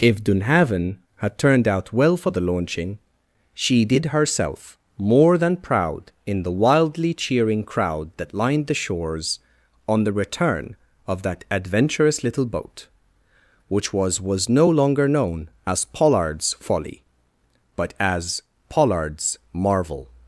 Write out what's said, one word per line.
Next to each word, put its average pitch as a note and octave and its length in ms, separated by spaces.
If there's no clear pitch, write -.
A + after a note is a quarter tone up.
If A2 220
Dunhaven G2+ 720
had - 200
turned C3 300
out F#2+ 260
well D3+ 240
for F#3 140
the F#2+ 100
launching, F2 560
she A#2 320
did C3 200
herself C#3+ 760
more C#3 400
than E3+ 200
proud F#2+ 540
in G2+ 160
the F2 100
wildly D#3 640
cheering A2 500
crowd E2 540
that - 160
lined C3+ 320
the C#3+ 160
shores E2 560
on A2 160
the G#2 80
return G2+ 640
of F#2 160
that F#2+ 300
adventurous G#2+ 720
little B2 240
boat, - 400
which G2+ 260
was F#2+ 260
was F#2+ 300
no C#3+ 180
longer C#3+ 440
known F2 400
as F#2 160
"Pollard's F2+ 800
Folly," - 420
but E2+ 240
as F2+ 420
"Pollard's E2+ 680
Marvel." F2 600